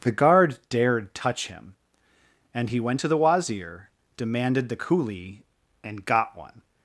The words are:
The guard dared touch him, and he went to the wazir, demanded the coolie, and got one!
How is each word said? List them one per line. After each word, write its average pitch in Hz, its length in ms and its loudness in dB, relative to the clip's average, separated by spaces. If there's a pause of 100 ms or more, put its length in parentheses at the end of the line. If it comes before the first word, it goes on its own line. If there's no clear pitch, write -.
The 123 100 0
guard 156 460 4 (120)
dared 120 440 0
touch - 340 -4
him, 95 280 -18 (760)
and 120 160 -4
he 120 100 -2
went 120 220 -2
to 160 80 -4
the 156 100 2
wazir, 107 720 0 (280)
demanded 123 500 -2
the 120 80 -6
coolie, 104 680 -4 (400)
and 104 220 -12
got 113 300 0
one! 82 260 -20 (220)